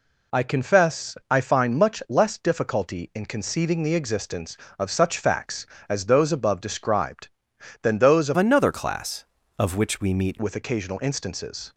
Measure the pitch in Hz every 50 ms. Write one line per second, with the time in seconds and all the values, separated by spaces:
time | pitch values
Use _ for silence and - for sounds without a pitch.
0 | _ _ _ _ _ _ - 127 131 - - 135 127 - 196 190 175 160 - -
1 | - - - - _ _ 135 135 131 - 147 131 123 120 117 147 202 220 214 -
2 | - - 120 160 214 214 - - - 175 160 - 131 - - 107 92 - 95 87
3 | 87 _ _ 107 104 - - 107 95 - - 160 170 156 175 165 156 151 165 170
4 | 147 110 110 98 - _ - 87 82 - - - - - - - 98 95 - -
5 | 170 175 - - - 127 85 - - - - - - _ - - - - 104 101
6 | 95 101 123 139 160 143 165 135 113 107 98 90 - 107 - - - 113 107 101
7 | 80 65 65 - - _ _ _ _ _ _ _ - - - _ - 117 110 101
8 | 123 135 156 165 151 139 143 175 190 226 277 277 - 92 - - - - 50 -
9 | - - - - - _ _ _ _ _ _ - 110 90 90 98 107 - - -
10 | 101 95 92 95 95 95 - - 104 98 - 107 - - 127 107 92 90 95 95
11 | 131 139 139 - - 95 85 - - 58 - - - - _